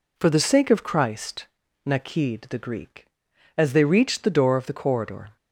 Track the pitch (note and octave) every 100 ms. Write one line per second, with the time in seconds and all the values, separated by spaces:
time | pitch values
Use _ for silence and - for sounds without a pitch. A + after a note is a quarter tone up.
0 | _ _ E3+ D3+ - C#4 C4+ F3 - E3
1 | A#2+ G#2+ - - - _ _ _ C3+ C3+
2 | - E3+ C#3 A2 - B2 - G#2+ D#2 -
3 | _ _ _ _ _ - D3+ C#3+ D3 F#3+
4 | C4 - A3+ D3+ C3 C3 B2+ C#3 C#3 B2
5 | G#2 G2+ G2+ _ _